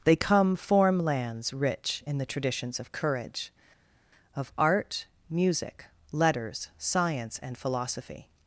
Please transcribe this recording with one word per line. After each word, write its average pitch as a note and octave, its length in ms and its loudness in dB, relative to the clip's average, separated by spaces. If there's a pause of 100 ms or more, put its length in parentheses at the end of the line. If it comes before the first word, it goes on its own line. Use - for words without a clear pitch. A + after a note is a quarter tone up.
They D#3+ 120 8
come F#3+ 400 4
form F#3+ 480 4
lands A#2+ 500 -2
rich - 520 -4
in C#3+ 140 -2
the C3+ 60 -2
traditions B2 540 -4
of - 140 -12
courage, - 580 -4 (840)
of C#3 220 -6
art, - 500 0 (220)
music, F3 560 -2 (260)
letters, C3 680 0
science D#3 640 -2
and B2+ 160 -8
philosophy. B2 720 -6 (180)